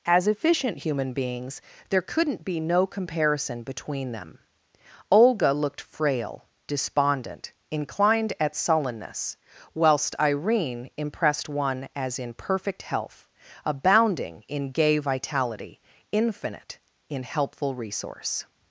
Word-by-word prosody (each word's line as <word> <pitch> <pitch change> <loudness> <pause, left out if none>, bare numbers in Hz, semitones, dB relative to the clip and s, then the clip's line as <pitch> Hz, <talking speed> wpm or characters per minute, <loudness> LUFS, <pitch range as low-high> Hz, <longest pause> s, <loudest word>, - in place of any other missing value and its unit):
As 180 +3 +5
efficient 255 - +2
human 135 -5 -2
beings, 125 0 -4 0.3
there 190 -1 +4
couldn't 305 - -1
be 180 -4 -3
no 175 +4 +3
comparison 155 -10 -1
between 135 0 -6
them; 115 - -10 0.7
Olga 215 - +8
looked 145 -1 -2
frail, 140 -6 -2 0.2
despondent, 145 -2 -1 0.2
inclined 205 +9 +2
at 150 -1 0
sullenness, 145 -9 -1 0.4
whilst 155 -2 +4
Irene 145 - +1
impressed 150 0 0
one 135 -3 -2
as 130 -2 -3
in 120 -2 -7
perfect 190 - -3
health, - - -6 0.4
abounding 170 - +3
in 140 -2 -4
gay 150 +2 +4
vitality, 130 -4 -2 0.3
infinite 215 0 -2 0.3
in 135 -4 -5
helpful 140 0 -2
resource. 110 -5 -4
150 Hz, 110 wpm, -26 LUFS, 135-185 Hz, 0.7 s, Olga